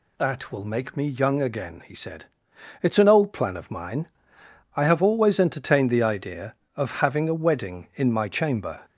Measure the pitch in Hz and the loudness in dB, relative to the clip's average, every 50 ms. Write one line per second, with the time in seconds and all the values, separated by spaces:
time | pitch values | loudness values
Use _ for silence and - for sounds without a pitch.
0 | _ _ _ _ 147 135 131 131 - - 139 104 98 107 107 123 131 - - 139 | _ _ _ _ -4 -2 -2 -6 -8 -10 -10 -8 -6 -4 -4 -4 -6 -6 -6 -4
1 | 143 147 131 120 135 135 139 143 139 123 107 110 92 87 80 - - - 90 - | -4 -4 -2 0 0 0 2 0 -2 -2 -4 -6 -10 -10 -14 -18 -20 -18 -16 -14
2 | - 95 80 80 - _ _ _ _ _ _ - - - - - - 170 - - | -12 -12 -12 -14 -18 _ _ _ _ _ _ -20 -20 -20 -10 -2 -2 2 4 6
3 | 208 202 214 208 202 202 - - 127 98 92 87 78 - - 87 85 90 113 147 | 8 8 8 8 6 2 -2 -4 -4 -4 -4 -8 -10 -10 -10 -10 -8 -6 -6 -6
4 | 170 - _ _ _ _ _ _ - - - _ _ _ _ 143 147 151 170 156 | -6 -8 _ _ _ _ _ _ -20 -20 -20 _ _ _ _ -2 2 2 2 4
5 | 180 208 220 226 220 208 196 - 185 165 - 143 127 - 151 143 135 123 123 120 | 2 2 2 4 2 4 4 4 2 2 0 -4 0 2 4 4 4 4 2 2
6 | 117 110 107 95 90 98 87 82 92 117 _ _ _ _ _ - 139 120 - - | 2 2 0 -2 -6 -8 -10 -8 -10 -12 _ _ _ _ _ -6 -6 -4 0 0
7 | 101 110 131 151 156 160 165 165 160 165 156 127 - 92 90 90 90 _ _ - | 0 0 2 -2 -2 -2 -4 -2 0 0 0 0 -4 -8 -10 -12 -14 _ _ 0
8 | 139 123 113 110 107 101 - - 165 151 131 107 87 85 76 - - _ _ | 0 2 2 0 -2 -4 -4 -4 -2 -2 -2 -4 -4 -8 -10 -10 -18 _ _